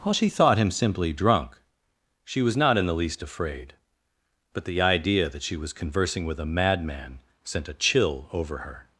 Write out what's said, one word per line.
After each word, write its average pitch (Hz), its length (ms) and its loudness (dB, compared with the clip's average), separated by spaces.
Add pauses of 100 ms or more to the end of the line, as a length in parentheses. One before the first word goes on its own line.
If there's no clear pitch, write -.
While 208 120 0
she 208 160 2
thought 147 320 6
him 104 140 4
simply 90 420 0
drunk, 85 440 2 (640)
she - 200 -4
was 117 120 2
not 135 220 4
in 95 100 4
the 87 80 0
least 82 280 -2
afraid; 73 540 -8 (760)
but - 140 -8
the 90 160 -2
idea 90 480 2
that 65 120 -12
she - 140 -6
was 78 160 -8
conversing 85 540 -2
with 78 120 -4
a 78 80 -6
madman 80 720 -2 (240)
sent 78 260 -6
a 73 40 -12
chill 76 560 0
over 78 280 -6
her. - 320 -14 (100)